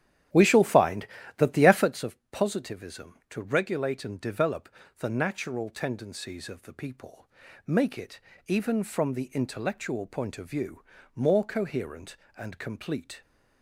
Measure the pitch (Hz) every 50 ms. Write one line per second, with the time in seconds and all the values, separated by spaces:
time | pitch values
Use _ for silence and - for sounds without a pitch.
0 | _ _ _ _ _ _ - 160 196 - - 220 196 - - 143 87 82 92 104
1 | - - - - - - - - 151 135 - 143 139 175 202 - - 160 - -
2 | - 113 - _ _ _ - - 202 208 - 185 - - 110 92 98 87 - -
3 | 76 87 - _ _ _ - 110 101 101 131 165 196 196 190 143 135 135 135 131
4 | - 104 101 95 - 117 104 - 156 160 113 82 _ - _ - - - _ _
5 | - 113 113 123 151 190 196 - - 156 127 120 113 110 _ - - 135 120 101
6 | 110 101 92 - - 101 92 87 - - 95 87 - - - - 147 135 127 -
7 | - - - _ _ _ _ _ - - - - _ - 151 214 285 220 - -
8 | 92 - - - _ - - - _ - 185 220 208 240 226 220 196 - - -
9 | 156 143 131 127 131 123 - 139 127 123 - 107 113 175 208 _ - - 139 107
10 | 101 - - - 123 104 - - 90 82 143 147 120 - - - _ _ - -
11 | - _ _ - 131 147 185 214 214 - - 220 202 147 - 127 92 73 76 82
12 | 92 - - _ _ _ _ - 110 107 92 _ - - 104 - - - 160 123
13 | - - - - _ _ _ _ _ _ _ _